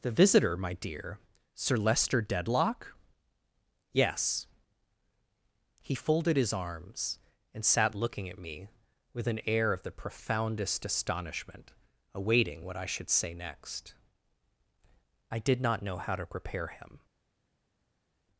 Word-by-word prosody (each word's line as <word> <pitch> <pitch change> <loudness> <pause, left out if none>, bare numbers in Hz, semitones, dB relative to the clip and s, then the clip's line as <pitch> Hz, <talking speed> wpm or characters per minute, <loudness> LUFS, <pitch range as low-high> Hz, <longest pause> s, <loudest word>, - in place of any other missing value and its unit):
"The 125 - -2
visitor, 170 - +7
my 90 -1 -4
dear! 90 - -8 0.3
Sir 130 - +1
Leicester 110 +3 +4
Dedlock?" 90 -5 0 1.0
"Yes." - - +2 1.4
He - - -3
folded 160 +3 +2
his 125 -6 +3
arms 85 0 -5 0.3
and 110 - -9
sat 110 0 +6
looking 105 -2 -4
at 90 0 -11
me 90 +3 -10 0.4
with 120 -1 -5
an 110 -2 -1
air 110 0 +3
of 90 - -7
the - - -7
profoundest 110 -2 -3
astonishment, - - -4 0.4
awaiting 100 -3 +2
what 90 0 -8
I 95 - -5
should - - -4
say 85 - +4
next. 85 0 -9 1.4
I 115 - -4
did 125 +2 +2
not 115 -5 +1
know 95 -3 -5
how - - -3
to - - -7
prepare - - -7
him. - - -16
110 Hz, 125 wpm, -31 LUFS, 90-115 Hz, 1.4 s, visitor